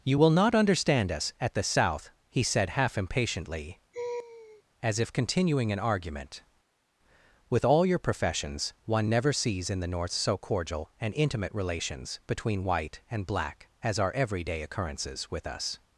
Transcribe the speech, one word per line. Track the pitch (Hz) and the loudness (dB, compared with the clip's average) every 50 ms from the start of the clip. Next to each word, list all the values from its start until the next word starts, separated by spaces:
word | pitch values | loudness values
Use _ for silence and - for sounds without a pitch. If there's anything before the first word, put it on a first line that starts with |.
| _ | _
"You | 131 135 | 2 6
will | 147 160 160 | 6 8 8
not | 156 175 196 233 - | 8 6 6 6 6
understand | 220 214 202 185 - - - 147 127 101 87 | 6 6 6 4 4 4 4 4 4 4 2
us | 85 76 - - - _ | 0 -4 -4 -6 -4 _
at | - - _ | -4 -2 _
the | - 95 | -2 -2
South," | - - 139 113 90 78 - - - _ _ _ _ | 2 2 4 4 4 2 -2 -8 -14 _ _ _ _
he | - 139 117 | -2 0 0
said | - - 117 98 90 | 2 2 2 0 2
half | - 143 131 117 - 110 | 2 0 0 0 0 -2
impatiently, | 95 - - 135 120 - - 92 78 - 80 80 73 78 - _ _ _ _ 480 480 480 480 480 480 466 466 453 453 440 427 427 _ _ _ _ | -4 0 0 0 0 0 -2 -6 -6 -6 -8 -8 -8 -10 -14 _ _ _ _ -8 -6 -6 -6 -8 -10 -12 -20 -20 -20 -20 -20 -20 _ _ _ _
as | - 117 104 110 | -4 -2 0 0
if | 113 - | -2 -2
continuing | - - 123 - - 185 185 175 147 135 117 107 | 0 -2 -2 0 0 0 2 2 2 2 0 0
an | 101 98 | -2 0
argument. | 101 117 107 92 82 87 76 71 67 - - - _ _ _ _ _ _ _ _ _ _ _ _ _ _ _ _ _ _ _ _ _ _ | 0 0 0 -2 -2 -8 -10 -10 -12 -12 -16 -20 _ _ _ _ _ _ _ _ _ _ _ _ _ _ _ _ _ _ _ _ _ _
"With | 127 113 - | 0 2 4
all | 120 143 160 180 | 6 6 6 6
your | 190 180 160 | 4 2 0
professions, | - - 110 - - 87 80 - - 73 71 73 - - - _ _ | 0 -2 -2 0 0 -2 0 -2 -6 -6 -6 -6 -6 -8 -8 _ _
one | - 110 110 107 107 | 0 0 2 2 4
never | 113 120 120 147 | 2 2 2 2
sees | 135 - - 123 98 92 90 104 | 0 0 0 -2 -2 -2 -4 -4
in | 101 92 | -2 -2
the | 87 87 | -2 -2
North | 90 87 87 90 | -2 -2 -2 -2
so | - - - 131 101 | -2 -2 0 0 0
cordial | - - - 117 92 85 - 82 78 78 - _ _ | -2 -2 -2 -2 -2 -2 -4 -6 -6 -8 -10 _ _
and | 120 110 98 | -6 -4 0
intimate | 147 151 139 - 113 95 - | 0 0 0 0 -2 -4 -4
relations | - 101 95 87 85 82 - - - 65 62 - - - _ - | -4 -2 -2 -2 -2 -4 -4 -6 -8 -8 -10 -12 -12 -14 _ -6
between | 120 - - 117 104 95 92 | -6 -2 -2 -2 -2 0 0
white | 98 87 82 78 78 - - _ _ | 0 0 0 0 -4 -10 -18 _ _
and | 120 107 95 | -6 -6 -4
black | - 104 90 78 73 - _ - _ _ _ | -2 -2 -2 -2 -4 -8 _ -20 _ _ _
as | - 117 101 113 | -4 -2 0 2
are | 98 92 | 0 0
everyday | - 135 135 101 107 90 85 90 82 80 | 0 -2 -2 0 -2 -4 -2 -4 -4 -6
occurrences | 76 - - - 95 78 69 - - 69 67 - - - | -6 -6 -4 -4 -4 -4 -4 -6 -8 -8 -8 -10 -8 -6
with | - 78 - | -6 -6 -6
us. | 73 64 - - - - - _ _ _ | -6 -8 -6 -8 -8 -8 -10 _ _ _